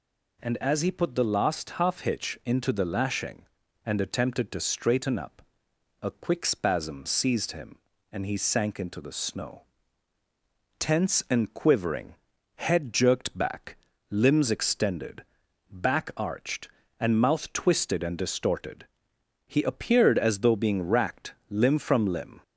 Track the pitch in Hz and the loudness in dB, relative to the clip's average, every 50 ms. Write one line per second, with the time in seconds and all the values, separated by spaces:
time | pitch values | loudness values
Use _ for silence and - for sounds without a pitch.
0 | _ _ _ _ _ _ _ _ - 120 120 - - 135 151 151 156 185 180 - | _ _ _ _ _ _ _ _ -4 -4 -4 -2 0 0 0 2 0 -2 0 0
1 | 175 143 123 127 123 110 104 101 113 143 160 - - - - - 175 180 - - | -2 0 2 0 0 2 2 2 2 0 -2 -4 -12 -12 -2 0 0 0 0 -2
2 | - 110 80 67 - - - - _ 120 120 127 123 135 113 101 92 85 85 110 | -2 -2 -2 -2 -6 -10 -10 -8 _ -2 -2 0 0 0 0 0 0 0 0 -2
3 | 127 127 - - - 69 50 - - _ _ _ _ _ _ _ _ 113 104 98 | -2 -2 -2 -6 -6 -8 -10 -14 -20 _ _ _ _ _ _ _ _ -2 0 0
4 | 98 95 - - 123 127 123 - 113 - - 85 - - - - - 120 123 131 | 0 -2 0 0 0 0 0 -2 -4 -4 -4 -6 -4 -4 -6 0 0 2 2 2
5 | - 139 123 98 69 - _ - _ _ _ _ _ _ _ _ _ _ _ _ | 0 -2 -4 -4 -6 -8 _ -20 _ _ _ _ _ _ _ _ _ _ _ _
6 | - 101 - _ - - 175 175 - - - _ - 104 92 87 78 78 71 69 | -8 -8 -8 _ -2 -2 -2 -2 -2 -6 -4 _ 0 2 2 2 -2 -4 -8 -10
7 | 67 - - - - 131 123 110 - - - 78 62 53 - _ _ _ _ _ | -8 -4 -4 -2 0 0 0 0 -2 -6 -8 -12 -12 -14 -16 _ _ _ _ _
8 | _ _ - 101 98 98 104 98 - - - 120 104 107 - - 92 87 - 80 | _ _ -8 -6 -4 -4 -4 -2 -2 0 0 0 0 0 -2 -4 -8 -6 -8 -10
9 | 71 71 - - - - - 95 80 - - - _ _ _ _ _ _ _ _ | -12 -10 -10 -8 -8 -8 -8 -8 -10 -10 -14 -18 _ _ _ _ _ _ _ _
10 | _ _ _ _ _ _ _ _ _ _ _ _ _ _ _ _ - - 156 165 | _ _ _ _ _ _ _ _ _ _ _ _ _ _ _ _ 0 2 2 2
11 | 185 190 - - - _ 127 120 110 - _ - - 156 139 104 87 85 73 62 | 2 2 0 -2 0 _ 0 0 0 -2 _ 2 4 4 4 4 2 -2 -4 -4
12 | - - - _ _ _ _ _ _ _ _ - - - 170 175 147 123 107 - | -8 -12 -20 _ _ _ _ _ _ _ _ -8 -2 0 0 0 0 -2 0 4
13 | 123 123 127 127 - - - 92 90 - - - _ - - _ _ _ _ _ | 6 6 6 4 0 -10 -2 -2 -2 -2 -2 -8 _ -18 -20 _ _ _ _ _
14 | _ _ 104 104 113 135 147 156 147 110 110 - - - - _ 113 101 90 78 | _ _ 0 4 6 6 6 6 4 2 0 0 0 -4 0 _ 0 0 0 -4
15 | - - - - - _ _ _ _ _ _ _ _ _ 95 92 90 123 135 156 | -8 -10 -12 -16 -20 _ _ _ _ _ _ _ _ _ -14 -4 -2 0 0 0
16 | - - - - 107 87 73 - _ - - - - - _ _ _ _ _ _ | -4 -6 -6 -4 -4 -4 -4 -8 _ -10 -10 -10 -12 -16 _ _ _ _ _ _
17 | 117 113 113 110 120 131 156 156 - - _ - - 185 165 - - - 98 85 | 0 2 4 4 4 4 2 0 -4 -8 _ 0 2 2 2 2 0 -2 -2 -2
18 | 85 85 87 82 95 85 - - - 101 87 - - 67 - - - _ _ _ | -2 -4 -4 -4 -4 -4 -6 -2 0 0 0 0 -4 -12 -14 -14 -20 _ _ _
19 | _ _ _ _ _ _ _ _ _ _ - 147 - 135 - _ - - 233 247 | _ _ _ _ _ _ _ _ _ _ -2 0 0 0 -4 _ 0 2 4 6
20 | 226 151 117 113 104 113 104 98 107 120 117 101 113 107 101 95 87 85 104 123 | 6 6 6 4 2 2 0 4 4 2 4 4 2 0 2 0 0 2 2 2
21 | 110 85 - - - - - _ _ _ 101 104 117 131 147 151 - - 143 120 | 2 0 -6 -12 -18 -18 -18 _ _ _ 0 2 2 4 2 0 2 2 2 2
22 | 107 95 87 80 65 55 53 - _ _ _ | 2 0 0 -2 -6 -8 -16 -20 _ _ _